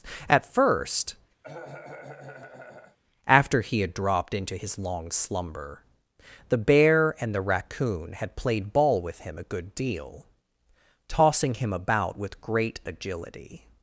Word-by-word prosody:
At - - +4
first, - - +1 2.1
after 135 -1 +6
he 110 0 -2
had 95 -2 -3
dropped 95 -1 -2
into 95 -2 -5
his 105 +1 -7
long 90 -3 -7
slumber, 80 -5 -3 0.7
the 125 - +3
bear 155 +6 +6
and 115 -3 -5
the 95 - -1
raccoon 95 -1 -3
had - - -9
played 105 -4 -3
ball 145 -8 +4
with 85 -1 -10
him - - -12
a - - -11
good 90 +3 -10
deal, 130 -4 -7 0.8
tossing 155 -4 +4
him 110 -5 -4
about 100 +3 -2
with 100 -1 -10
great 115 0 -2
agility. - - -11
105 Hz, 125 wpm, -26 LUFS, 95-130 Hz, 2.1 s, after